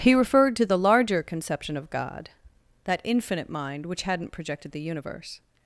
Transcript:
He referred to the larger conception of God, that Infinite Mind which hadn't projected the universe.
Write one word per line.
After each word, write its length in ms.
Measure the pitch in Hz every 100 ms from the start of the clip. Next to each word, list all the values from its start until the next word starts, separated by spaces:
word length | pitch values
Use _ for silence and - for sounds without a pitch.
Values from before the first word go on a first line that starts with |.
He 140 | 247
referred 400 | 254 240 269 269
to 100 | 233
the 140 | 214 185
larger 420 | 190 233 226 180
conception 560 | - 165 - 151 - 147
of 140 | 156
God, 400 | 127 127 143 160 _ - _ _ _
that 160 | - 180
Infinite 480 | - 240 - 175 -
Mind 340 | 156 139 143
which 160 | 165 180
hadn't 300 | 196 180 170
projected 400 | - 160 147 151
the 100 | 147
universe. 600 | 156 160 131 - - - _ _